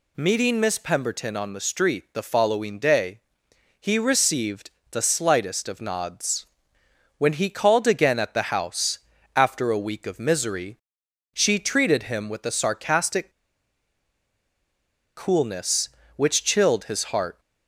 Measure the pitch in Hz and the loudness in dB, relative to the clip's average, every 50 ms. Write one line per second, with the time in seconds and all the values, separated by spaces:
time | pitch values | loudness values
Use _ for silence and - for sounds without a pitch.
0 | _ _ _ - 143 175 220 233 247 247 240 226 220 220 208 - _ - 170 143 | _ _ _ -2 0 0 2 2 2 0 2 0 0 0 -2 -4 _ -2 -2 0
1 | 127 117 107 - - 113 107 104 104 101 98 98 - - - - 185 185 127 95 | 0 -4 -6 -6 -8 -6 -6 -6 -8 -8 -8 -6 -6 -6 -2 0 0 0 0 -4
2 | _ _ _ 113 - - - 120 113 107 107 107 107 104 101 101 120 151 151 127 | _ _ _ -10 -8 0 2 2 2 2 0 -2 -4 -8 -8 -2 2 2 2 2
3 | 95 90 101 110 _ _ _ _ _ _ _ _ _ _ _ _ - 196 214 226 | 2 -4 -10 _ _ _ _ _ _ _ _ _ _ _ _ _ -2 -2 0 0
4 | 220 254 269 - - - 160 135 113 104 101 98 - - _ _ _ _ - 117 | 2 2 2 2 2 0 0 0 -2 -4 -6 -8 -14 -20 _ _ _ _ -6 -4
5 | - - - - 170 170 151 123 101 92 95 - - - 98 - 113 104 90 90 | -2 -2 -2 0 2 4 4 4 2 -2 -8 -8 -8 -8 -10 -8 -8 -6 -6 -4
6 | 87 87 87 104 - - - - - _ _ _ _ _ _ _ _ _ _ _ | -6 -8 -8 -8 -6 -6 -4 -6 -6 _ _ _ _ _ _ _ _ _ _ _
7 | _ _ _ _ 139 151 156 143 196 190 - - - 208 220 247 226 247 202 - | _ _ _ _ 2 2 2 2 -4 -4 -2 4 6 6 6 6 4 2 2 4
8 | 156 135 123 117 107 - _ 113 104 - 113 98 90 87 - - - - - - | 4 2 4 0 -2 -2 _ -4 -2 0 -2 -2 -2 -4 -6 -4 -4 -4 -4 -6
9 | _ _ _ _ _ _ _ 135 135 127 - - 127 120 110 104 101 107 107 - | _ _ _ _ _ _ _ 4 4 4 2 -2 -2 0 0 0 -2 -4 -8 -6
10 | - 107 92 - 110 143 170 151 123 113 98 90 90 98 117 _ _ _ _ _ | -8 -12 -10 -4 -2 0 0 0 -2 -4 -6 -6 -8 -10 -14 _ _ _ _ _
11 | _ _ _ _ _ _ _ - - - 208 196 - - - 277 277 208 151 123 | _ _ _ _ _ _ _ -2 2 2 2 0 0 0 0 2 4 4 2 0
12 | - - 123 107 104 107 107 - - 120 - - - 110 107 - - - 156 165 | 0 -4 -6 -6 -6 -6 -10 -6 -6 -4 -2 0 0 -2 -2 -2 -2 0 2 2
13 | 175 - - 185 - _ _ _ _ _ _ _ _ _ _ _ _ _ _ _ | 2 0 -4 -4 -6 _ _ _ _ _ _ _ _ _ _ _ _ _ _ _
14 | _ _ _ _ _ _ _ _ _ _ _ _ _ _ _ _ _ _ _ _ | _ _ _ _ _ _ _ _ _ _ _ _ _ _ _ _ _ _ _ _
15 | _ _ _ - - - 185 165 135 113 95 90 - - - - - - _ _ | _ _ _ -8 0 2 2 2 2 0 -4 -6 -4 -2 -2 -2 -2 -6 _ _
16 | _ _ _ - 139 151 - - - - - 208 202 170 123 101 - - 110 - | _ _ _ 0 0 2 2 0 0 0 2 4 4 4 4 2 -2 -6 -6 -6
17 | - - - 107 92 87 - _ _ _ _ _ _ | -4 -2 -2 -2 -2 -2 -8 _ _ _ _ _ _